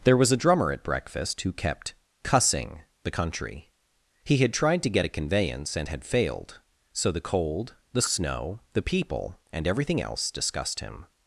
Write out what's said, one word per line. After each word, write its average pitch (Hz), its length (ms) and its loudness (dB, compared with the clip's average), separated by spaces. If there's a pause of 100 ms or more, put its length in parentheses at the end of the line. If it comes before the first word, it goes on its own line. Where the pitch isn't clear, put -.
There 127 140 8
was 127 140 6
a 131 60 6
drummer 147 340 4
at - 120 -6
breakfast - 580 -4
who 92 120 0
kept - 400 -4 (300)
"cussing" - 580 2 (220)
the - 80 -2
country. - 580 -4 (540)
He 143 140 4
had 127 140 4
tried 165 300 2
to 135 80 0
get 98 160 4
a 85 60 -2
conveyance 76 680 -2
and 76 140 -4
had 73 160 -8
failed; 71 560 -2 (320)
so - 180 0
the 85 100 -2
cold, 87 540 -2 (200)
the - 80 2
snow, 67 580 -4 (140)
the 104 80 0
people, 87 580 -4 (120)
and 80 140 -4
everything 139 340 0
else - 300 -6
disgust - 480 -6
him. 53 300 -12 (180)